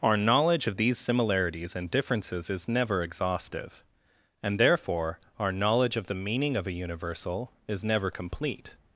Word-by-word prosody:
Our 110 -1 +5
knowledge 145 +9 +5
of 105 -4 -2
these 120 +2 +3
similarities 95 -8 +1
and 90 -1 -6
differences 105 - -1
is 95 -4 -1
never 115 -7 +1
exhaustive, 90 +2 -3 0.6
and 100 0 -2
therefore 80 -1 +3 0.2
our 100 -3 0
knowledge 110 +5 +2
of 110 -5 -3
the 100 - -3
meaning 120 +9 -1
of 100 -7 -1
a 95 - -3
universal 85 +5 -5 0.2
is 105 -2 -2
never 110 -3 +1
complete. 90 -1 -7
100 Hz, 155 wpm, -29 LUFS, 90-115 Hz, 0.6 s, Our